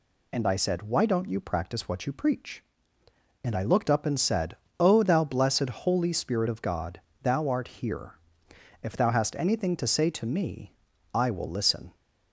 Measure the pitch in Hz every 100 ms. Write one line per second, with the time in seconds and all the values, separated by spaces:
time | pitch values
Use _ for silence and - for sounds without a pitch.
0 | _ _ _ 123 104 95 - 87 107 123
1 | 214 185 - 196 - 107 - 117 - 90
2 | - 139 302 - - - _ _ _ _
3 | _ _ _ _ 123 98 101 202 - 143
4 | 156 139 - 95 82 - _ _ 175 220
5 | 196 160 151 127 135 - 135 - - 180
6 | 170 165 - 117 113 110 - 85 82 90
7 | _ _ 127 131 151 127 123 - 117 80
8 | 58 - _ _ _ - - - 110 -
9 | 120 117 107 - 180 226 180 175 123 -
10 | 156 - 113 160 151 95 92 _ _ _
11 | _ 117 123 90 82 92 - - - _
12 | _ _ _